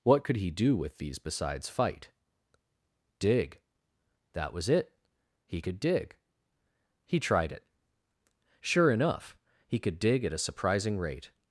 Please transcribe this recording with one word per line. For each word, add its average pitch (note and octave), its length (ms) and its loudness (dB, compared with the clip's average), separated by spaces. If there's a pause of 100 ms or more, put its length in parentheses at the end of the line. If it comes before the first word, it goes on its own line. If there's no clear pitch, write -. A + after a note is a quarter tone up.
What C#3 200 6
could C3 140 -2
he F#2 120 -2
do A#2 260 2
with D2+ 220 -6
these C#2+ 220 -8
besides - 500 -6
fight? - 400 -4 (1080)
Dig! G2 420 0 (720)
That D#2 200 -6
was F2 160 -4
it; - 280 0 (480)
he E2+ 160 -6
could F#2 220 -8
dig. - 360 -2 (920)
He E3+ 120 0
tried E2+ 320 2
it. - 140 -14 (960)
Sure E3+ 300 4
enough, - 480 0 (280)
he A#2+ 120 -2
could F2 200 -4
dig B2 240 2
at D2+ 120 -2
a D#2 100 -4
surprising G2+ 540 0
rate. D#2+ 320 -6 (200)